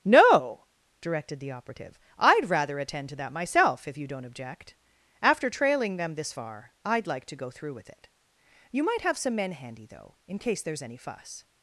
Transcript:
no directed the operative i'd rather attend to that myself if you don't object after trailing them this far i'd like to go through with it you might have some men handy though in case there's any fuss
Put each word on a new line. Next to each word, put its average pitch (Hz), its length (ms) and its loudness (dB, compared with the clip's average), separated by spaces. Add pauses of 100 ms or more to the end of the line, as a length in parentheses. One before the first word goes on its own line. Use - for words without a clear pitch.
no 220 600 8 (340)
directed 151 400 -6
the 135 120 -10
operative 123 480 -14 (180)
i'd 302 320 6
rather 147 300 0
attend 139 300 -8
to 147 80 -12
that 135 140 -8
myself 170 560 2
if 139 100 -10
you 147 100 -8
don't 131 180 -10
object 127 500 -14 (460)
after 269 280 2
trailing 262 480 0
them 165 180 -4
this 151 180 -8
far 113 420 -12 (120)
i'd 220 220 -2
like 135 180 -4
to - 100 -14
go 135 160 -8
through 147 220 -12
with 110 160 -16
it - 200 -20 (600)
you 269 120 -2
might 440 180 -2
have 339 160 -2
some 240 180 -4
men 196 160 -4
handy 120 340 -14
though - 300 -20 (120)
in 196 120 -10
case 214 220 -4
there's 156 200 -8
any 120 160 -12
fuss - 460 -16 (200)